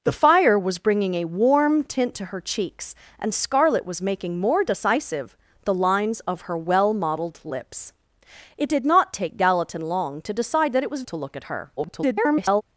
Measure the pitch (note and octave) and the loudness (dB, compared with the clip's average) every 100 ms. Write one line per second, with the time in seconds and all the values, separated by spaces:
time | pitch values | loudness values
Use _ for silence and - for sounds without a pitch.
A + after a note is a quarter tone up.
0 | - - D4+ F4 D#4+ G#3 F#3 F3 G#3+ G#3 | -2 4 6 6 6 4 0 0 0 2
1 | F#3+ F3 E3+ F3 A#3+ C#4+ D4 D4+ C#4+ - | 0 -2 -4 2 4 4 4 0 0 -2
2 | B3 - F#3+ F#3 - - F3 - - - | -4 -4 -10 -10 -6 -4 -4 -6 -18 -18
3 | - - G#3+ - - C4+ D#4+ A#3 - F3 | -20 -6 -6 -4 0 2 4 2 -2 -6
4 | F#3+ G3 F3 F3 G3+ F4 E4+ A#3+ G#3 B3 | -4 -4 -4 -2 0 0 0 0 0 -2
5 | - D3+ A#2 _ _ _ - F#3 F#3 G3 | -2 -8 -8 _ _ _ -4 0 2 0
6 | G#3+ A3+ - F#3 - E3+ E3 F#3 G3+ A3 | -2 -4 -6 -8 -6 -6 2 2 4 0
7 | D#3+ D#3 E3+ D#3 D#3 C3 - - - _ | -2 -4 -6 -10 -10 -10 -10 -16 -18 _
8 | _ _ _ - - - C#4 D4 C4 F4 | _ _ _ -20 -20 -6 -2 0 4 4
9 | - - F3+ - F#3 F3+ E3 E3 D#3+ F#3 | 2 -4 -8 2 2 2 -2 -6 -4 -2
10 | D3+ D3 - G#3 A#3 D#4 D4+ B3 C#4 C#4 | -4 -6 -8 -6 -2 0 0 0 -2 -8
11 | B3+ E3 C3+ C3+ - A2+ - - D#3+ - | -8 -8 -8 -10 -8 -10 -8 -8 -8 -2
12 | C4+ A3 D4 D4+ - G3+ - | -2 0 0 2 2 0 -2